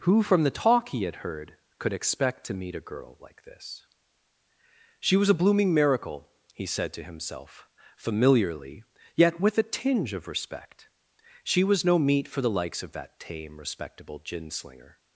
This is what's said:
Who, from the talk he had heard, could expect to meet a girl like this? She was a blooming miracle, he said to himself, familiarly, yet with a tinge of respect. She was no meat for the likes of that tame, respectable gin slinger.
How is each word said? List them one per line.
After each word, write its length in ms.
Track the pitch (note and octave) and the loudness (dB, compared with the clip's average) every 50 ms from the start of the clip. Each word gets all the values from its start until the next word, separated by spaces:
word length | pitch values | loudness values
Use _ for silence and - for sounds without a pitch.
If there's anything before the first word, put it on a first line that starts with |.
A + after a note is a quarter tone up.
Who, 220 | - E3+ G3+ A3+ G3+ | 4 6 4 4 6
from 200 | - G3 E3 D#3 | 4 4 4 4
the 140 | C#3+ - | 2 0
talk 320 | - - A3 A#3+ A#3+ A#3 - | 2 4 4 4 4 2 -2
he 140 | - A#2+ G2 | -4 -2 -2
had 140 | F2 E2 | -2 -4
heard, 400 | - - F2+ D#2+ D2+ D2+ - - _ _ _ _ | -6 -8 -8 -8 -8 -10 -14 -18 _ _ _ _
could 160 | _ - G#2+ G2 | _ -4 -2 -2
expect 500 | - - - - - C#3 B2+ B2 - - | -2 -4 -4 -2 0 -2 -2 -2 -6 -10
to 100 | - G#2 | -8 -6
meet 180 | F#2 F#2 F2+ E2+ | -6 -6 -6 -8
a 140 | E2 D2+ | -8 -10
girl 300 | - D2+ C#2 B1+ B1 B1 _ | -10 -12 -12 -12 -14 -18 _
like 240 | - - _ - _ | -20 -20 _ -20 _
this? 420 | - - - - - - - _ _ _ _ _ _ _ _ _ _ _ _ _ _ _ _ _ _ _ _ _ _ _ _ | -20 -20 -18 -16 -18 -18 -18 _ _ _ _ _ _ _ _ _ _ _ _ _ _ _ _ _ _ _ _ _ _ _ _
She 160 | - - F3+ | 0 2 2
was 140 | G3 G3+ F#3+ | 4 4 4
a 80 | G3 | 4
blooming 380 | D3+ F3 G3+ G3+ G3+ G3+ F#3+ E3 | 4 4 4 4 4 2 4 4
miracle, 520 | D#3 D3 C#3+ C3+ A#2+ - E2 D2+ C#2+ - _ _ _ _ _ _ | 4 4 4 2 0 -2 -8 -10 -10 -12 _ _ _ _ _ _
he 100 | - G2 | -8 -8
said 260 | F2+ - - F2+ E2 - | -6 -4 -4 -4 -4 -6
to 100 | E2+ D#2 | -10 -12
himself, 640 | E2+ E2 D#2+ - - - C2+ C#2 - - - - _ _ _ - - _ | -12 -12 -12 -10 -10 -10 -12 -14 -16 -20 -20 -20 _ _ _ -20 -20 _
familiarly, 880 | _ - A#2 G#2+ G#2+ A#2+ C3+ C3+ A#2+ G2+ F2 D#2+ D2 C#2 C2+ D2 F#2 - _ _ _ - - _ | _ -4 -2 0 4 6 6 6 4 2 0 -4 -8 -10 -14 -14 -16 -18 _ _ _ -20 -8 _
yet 240 | - E3 E3+ E3 - | 4 4 4 4 2
with 200 | F#3 G#3 - A3+ | 0 2 2 2
a 40 | G#3+ | -2
tinge 520 | - - - - C4 C4+ A3+ C#3+ G#2 G2+ | 0 -6 -2 0 0 0 0 0 -2 -4
of 120 | F2 D2+ | -8 -8
respect. 640 | - D2+ - - _ D2+ B1+ - _ - - - _ _ _ _ _ _ _ _ - - - _ | -6 -8 -8 -8 _ -10 -12 -12 _ -20 -20 -20 _ _ _ _ _ _ _ _ -20 -20 -14 _
She 200 | - - F3+ F#3+ | 0 2 2 4
was 220 | F#3+ G3+ F#3 - | 4 2 2 4
no 140 | F3 F3+ E3+ | 4 4 4
meat 280 | D3 C#3 C#3+ C#3+ C#3 | 4 4 2 2 0
for 140 | - - C#3+ | -2 -6 -2
the 80 | B2 A#2+ | 0 0
likes 320 | G#2 F#2 F2 F2 - - | 0 0 -2 -2 -6 -8
of 120 | F#2 E2 - | -10 -8 -10
that 260 | D2+ C2+ - _ _ | -10 -12 -12 _ _
tame, 400 | - - E2+ D#2+ D#2 D2+ D2+ D2+ | -12 -10 -10 -10 -10 -12 -14 -10
respectable 580 | D2+ - - - D#2 C#2+ _ - D2+ D2+ D2+ | -10 -10 -8 -8 -10 -12 _ -16 -14 -12 -12
gin 320 | D2 _ - F2+ E2+ D#2+ D#2 | -12 _ -8 -8 -8 -8 -8
slinger. 520 | - - - C#2+ C2 B1+ B1 - - _ _ _ _ | -10 -10 -12 -12 -18 -20 -20 -20 -20 _ _ _ _